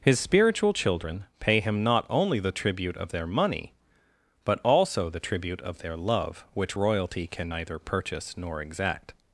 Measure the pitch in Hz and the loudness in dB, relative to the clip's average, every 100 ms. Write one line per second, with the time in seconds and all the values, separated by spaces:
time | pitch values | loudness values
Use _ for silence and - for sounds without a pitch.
0 | - 127 - 185 226 220 208 - 104 87 | 6 4 4 6 6 4 0 2 0 0
1 | 80 90 - _ - 110 107 104 110 117 | -4 -8 -10 _ 2 4 4 0 2 2
2 | - 131 196 123 95 - 104 95 90 87 | 2 0 0 0 -2 0 -2 -2 -6 -6
3 | 87 85 82 110 196 - - _ _ _ | -6 -6 -2 0 0 -2 -8 _ _ _
4 | _ _ _ _ - 104 120 151 190 - | _ _ _ _ 0 2 4 4 4 0
5 | 85 85 - 95 87 90 - 85 85 82 | -2 -4 -4 -4 -4 -6 -8 -8 -10 -4
6 | 92 113 78 - - - 95 98 101 104 | 0 0 0 -8 -10 -4 -2 0 2 2
7 | 90 95 87 - 85 82 82 80 - 98 | 0 -4 -6 -6 -4 -4 -6 -8 -2 -4
8 | - 78 - - 87 78 76 80 95 80 | -2 -8 -8 -8 -6 -6 -8 -2 -2 -2
9 | - - _ | -10 -20 _